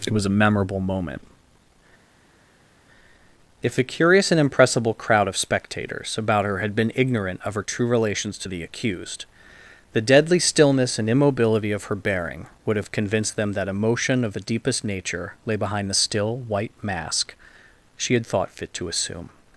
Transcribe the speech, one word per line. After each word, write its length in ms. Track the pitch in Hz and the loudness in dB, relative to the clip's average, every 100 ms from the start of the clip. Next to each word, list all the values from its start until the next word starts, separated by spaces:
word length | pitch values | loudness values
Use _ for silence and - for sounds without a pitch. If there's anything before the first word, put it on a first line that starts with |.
| - | 0
It 60 | |
was 120 | 107 | 0
a 40 | 98 | 2
memorable 500 | 101 107 104 98 98 | 4 4 4 0 -2
moment. 420 | 95 95 85 - - _ _ _ _ _ _ _ _ _ _ _ _ _ _ _ _ - _ _ _ _ _ _ | -2 -2 -4 -8 -16 _ _ _ _ _ _ _ _ _ _ _ _ _ _ _ _ -20 _ _ _ _ _ _
If 140 | 120 - | -4 -2
a 60 | |
curious 480 | 123 - 165 190 196 | -4 2 4 6 6
and 80 | 165 | 4
impressible 540 | 139 - 127 131 117 | 4 6 6 6 0
crowd 340 | - - 107 98 | -2 2 4 4
of 100 | - | -2
spectators 800 | - 101 - - - 110 - - | -2 -2 -2 -10 -8 -10 -8 -4
about 280 | 110 107 | 0 2
her 140 | 101 95 | 2 -2
had 160 | 107 | -2
been 160 | 101 113 | 0 0
ignorant 440 | - 131 117 95 92 | 0 0 0 -2 -6
of 100 | 104 | -6
her 80 | 104 | -6
true 240 | 95 - 120 | -6 -4 0
relations 500 | 120 110 95 107 - | 2 0 -2 -6 -8
to 100 | 98 | -10
the 160 | 90 | -8
accused, 640 | 80 - 117 90 92 - - _ - - - - _ | -10 -6 -4 -4 -10 -14 -16 _ -20 -20 -20 -20 _
the 80 | 117 | -4
deadly 380 | 110 139 160 180 | 6 6 6 2
stillness 600 | - - 147 135 127 - | 2 4 6 6 0 0
and 100 | 110 | 2
immobility 640 | 127 143 127 113 110 104 | 4 4 4 2 2 0
of 140 | 104 | -4
her 100 | - | -4
bearing 520 | 101 104 95 82 71 110 - | -4 -2 -2 -4 -10 -16 -8
would 120 | - 104 | -2 -2
have 140 | 98 | -2
convinced 460 | - 101 110 107 - | -4 0 0 -2 -2
them 160 | 104 | -4
that 160 | 101 95 | -2 -4
emotion 560 | 98 110 120 - 127 | -2 0 0 0 0
of 120 | 117 | -2
the 60 | 104 | -6
deepest 460 | 98 113 135 117 | -6 -4 -2 -4
nature 480 | 110 95 - 87 90 - | -4 -6 -6 -8 -10 -10
lay 100 | - | -4
behind 340 | 107 101 104 98 | -4 -2 -4 -2
the 40 | |
still, 480 | 98 - 107 104 123 117 | -2 0 -2 -2 -4 -4
white 260 | 101 110 _ | -4 -4 _
mask 500 | 104 90 80 - - - - - - _ _ | -6 -6 -4 -6 -6 -10 -20 -20 -20 _ _
she 180 | - - | -10 0
had 140 | 120 117 | 0 0
thought 260 | 104 87 | -2 -2
fit 200 | - 95 | -8 -12
to 120 | - 87 | -10 -8
assume. 420 | - - 85 - - _ | -6 -6 -10 -14 -20 _